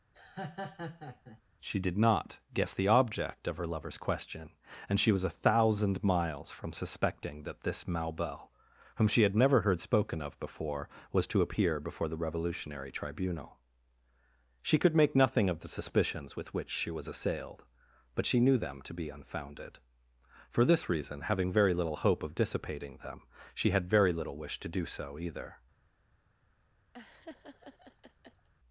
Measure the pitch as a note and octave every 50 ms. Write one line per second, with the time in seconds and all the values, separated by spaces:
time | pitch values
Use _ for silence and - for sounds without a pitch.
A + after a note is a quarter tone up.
0 | _ _ _ - - - - F#3+ - - - F#3+ G3 - - - E3+ D#3+ - -
1 | D3+ C3+ B2 _ _ A#2+ A2 - _ _ _ _ - - - G2 F2+ F#2 F2 G2
2 | A2+ A#2 G#2+ F2 - - - - _ _ - - F2+ - - - F#2+ G2 A2 B2+
3 | C3+ A#2 - - D#2 - - _ - F2+ D#2+ F2 F2 E2 E2 D#2 - D#2+ - -
4 | - - F2 D#2+ - - - E2 D#2+ - _ _ _ - - - - - G2+ -
5 | - A2+ G2+ F#2+ - E2 - - - A#2 G#2+ A#2 A2+ A2 G#2+ G2+ G#2+ G2 G2 E2+
6 | - G2 F#2 F2 E2+ E2 D2+ C#2+ D2+ - - - - E2 E2 - F#2 - - -
7 | - G2 - _ - E2 D2 D2+ D2 E2 - _ - F#2 E2+ - - - F2 E2
8 | E2 E2 D#2+ D#2+ E2 D2+ C#2+ - - _ _ _ _ _ _ _ - - _ -
9 | A2 G#2 - A#2 G#2+ G2 F#2+ A2 B2+ C#3 C#3 A2+ F2+ G#2 F#2 E2 - - - G#2+
10 | G2+ - - D#2+ D2 D2 - _ D2+ D2+ - - D#2+ D2+ C#2+ C#2+ D2 - - -
11 | - - - G2 F2+ - - G2+ F2 - - - G2+ F2 D#2+ D2 D2 D#2 - -
12 | E2 D#2 D#2+ D#2 E2 D#2+ D#2 - E2 - - - - D2+ D2 C#2 C2+ C#2 - -
13 | - D2 C#2+ E2 F#2 F#2 E2+ D#2 C2+ - - _ _ _ _ _ _ _ _ _
14 | _ _ _ _ _ _ _ _ _ _ _ _ - - - D3 - F3 D3+ D#3+
15 | D3+ C3+ - C3+ C3+ B2+ - A#2+ G#2 F#2 E2+ - - - - - - - - G#2+
16 | F2+ - - D#2+ C#2+ C#2 - - - - - F#2 D2+ - - - - F2 E2 D#2
17 | D2+ D#2 D2 - - G2+ E2 D#2 C2 C2+ - - - _ _ _ _ _ _ _
18 | _ _ _ - A2+ - - A#2+ A#2+ C3+ C3+ A#2 F2+ C#2+ C2+ C2+ - - F2 E2+
19 | E2 D2 C#2+ D2 D2 - - E2 C#2+ C#2+ C#2+ D2 D#2 - - - _ _ _ _
20 | _ _ _ _ _ _ - - - _ - - A#2+ C#3 E3+ D#3+ - - F2 D#2
21 | C#2 - D2+ C#2 D2+ - G#2+ F#2 F#2 F#2 F2+ G#2+ G#2 F#2+ F2 F2 E2+ D#2+ D2+ -
22 | - G#2+ F2+ - - - - - A2+ - - - - - D#2 C#2+ C#2+ C#2 C2 -
23 | - D2 C2+ - - _ _ - - - _ - - G#2+ F2+ G2 F2+ F2 G#2+ G#2
24 | G2+ F#2 E2+ E2 D#2 D2 C#2 D2+ D2+ D2 - - - E2+ E2+ F#2+ E2 - - -
25 | D2+ C#2+ D2 D2+ E2+ E2+ D2 C#2 B1+ B1 - - _ _ _ _ _ _ _ _
26 | _ _ _ _ _ _ _ _ _ _ _ _ _ _ _ _ _ _ _ B3
27 | A3 - - - - E4 D4 _ _ - C4+ _ - C#4+ _ _ - C4 _ _
28 | - B3 _ _ _ B3+ _ _ _ _ _ _ _ _